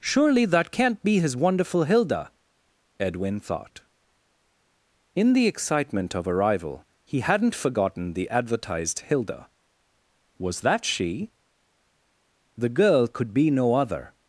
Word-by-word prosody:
"Surely 270 -3 +4
that 170 -4 +2
can't 245 -3 +1
be 205 0 +3
his 155 -7 -1
wonderful 180 +1 +1
Hilda!" 225 +7 +1 0.7
Edwin 95 +2 -3
thought. - - -9 1.3
In 225 +8 +4
the 255 -3 +5
excitement 140 - -2
of 90 0 -4
arrival 95 -1 -1 0.2
he 140 - -3
hadn't 210 - +2
forgotten 95 - -2
the 90 +1 -4
advertised 110 -9 -2
Hilda. - - -4 0.9
Was 90 -1 -5
that - - +2
she? 85 -3 -3 1.2
The 120 +1 -1
girl 175 - +5
could 115 -3 -6
be 150 +3 +4
no 125 -4 +3
other. 135 -6 -2
130 Hz, 120 wpm, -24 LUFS, -, 1.3 s, the